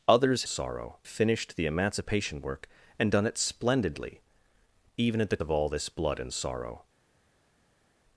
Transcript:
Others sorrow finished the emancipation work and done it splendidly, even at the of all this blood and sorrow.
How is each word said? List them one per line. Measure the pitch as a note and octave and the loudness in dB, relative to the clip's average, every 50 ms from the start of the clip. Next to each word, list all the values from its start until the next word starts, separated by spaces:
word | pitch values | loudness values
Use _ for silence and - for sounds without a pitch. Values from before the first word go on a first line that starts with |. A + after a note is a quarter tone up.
| _ | _
Others | - A2 B2 C3+ C3+ B2+ A#2 - | 8 6 6 6 2 2 0 -2
sorrow | - - - C#2 B1+ B1 A#1+ A#1 A1+ - _ _ | -6 -6 -6 -6 -6 -6 -8 -8 -10 -14 _ _
finished | - - - A2 A2 A2+ - - - - | -16 -2 0 2 2 2 0 -4 -8 -4
the | - E2 | -2 -2
emancipation | D2+ D#2 E2+ F#2+ G2+ - - - - G#2+ G#2 - - D#2 C#2+ | 0 2 0 0 0 -2 -4 -4 -2 -2 -2 -2 -4 -8 -8
work | C2+ C2+ C2+ - - - - - - - - | -6 -8 -8 -8 -12 -20 -20 -20 -20 -20 -4
and | - A#2+ G#2 | 0 2 4
done | F#2+ G2+ G2+ | 4 4 4
it | A2+ - | 2 0
splendidly, | - - - - _ A2+ A#2+ C3 C#3 G2+ E2+ C#2+ - - - - - _ _ _ _ _ _ _ _ _ _ _ _ _ _ _ | -2 -4 -4 -4 _ 2 2 4 4 2 0 -2 -4 -10 -10 -12 -16 _ _ _ _ _ _ _ _ _ _ _ _ _ _ _
even | - A#2+ A#2 A2 A2+ | 0 0 2 2 0
at | A2 F#2+ | 0 0
the | - - | 0 -2
of | E2+ D2+ | 0 0
all | D#2 D2+ D2+ D2 | 2 2 2 0
this | C#2+ C#2+ - - | 0 -4 -6 -6
blood | _ - D#2+ D2 C#2 - | _ -2 0 0 0 -2
and | B1+ B1+ - | -6 -8 -6
sorrow. | - - C#2 B1+ B1 A#1+ A#1 A1+ - - _ _ _ _ _ _ _ _ _ _ _ _ _ _ _ _ _ _ _ _ _ _ _ _ _ _ | -6 -4 -4 -4 -4 -8 -8 -10 -14 -18 _ _ _ _ _ _ _ _ _ _ _ _ _ _ _ _ _ _ _ _ _ _ _ _ _ _